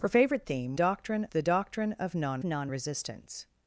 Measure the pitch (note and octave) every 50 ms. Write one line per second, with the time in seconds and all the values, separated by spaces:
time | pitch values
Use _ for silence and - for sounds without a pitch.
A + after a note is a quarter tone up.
0 | - G3+ - A#3+ C4 C4+ D4 A3+ - - C#3+ B2+ B2 B2+ C3+ D#3 F3 F3+ G3 -
1 | - - G#3+ G#3+ G#3+ - - D#3+ D3 E3+ F3 F#3+ G3+ - - A3+ G#3+ G#3+ G#3+ -
2 | F#3 F3+ - E3+ D3+ C3+ C3 C3 C3 F3+ D#3 C#3+ C#3 C#3 C3+ C3+ - D3+ C#3+ -
3 | - - G#2+ - - - - - - _ _ _ _